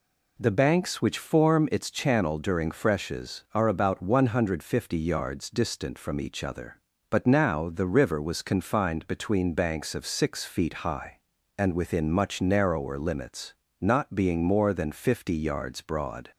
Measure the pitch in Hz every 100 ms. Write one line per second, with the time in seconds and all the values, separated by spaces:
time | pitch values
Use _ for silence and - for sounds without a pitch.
0 | _ _ _ - 117 98 139 175 180 -
1 | 110 - - 160 156 160 151 - - -
2 | 147 117 82 78 76 87 80 - 110 98
3 | - 64 62 - _ 107 110 92 98 92
4 | 92 127 131 123 104 85 - 123 - 85
5 | 80 80 65 69 - 113 113 - 71 -
6 | - 73 65 - 71 65 58 - _ _
7 | _ 107 123 143 147 76 85 82 92 110
8 | 135 78 78 80 - 95 - 110 90 80
9 | - 92 - 101 90 78 85 78 - -
10 | - - 151 - - - 80 - 85 71
11 | - _ _ _ _ - 98 85 85 87
12 | 78 90 98 - 92 101 98 80 69 69
13 | 80 73 60 - - _ _ _ 92 131
14 | - 98 92 85 85 104 104 87 78 -
15 | - 123 - 80 78 71 67 - - 78
16 | 69 60 62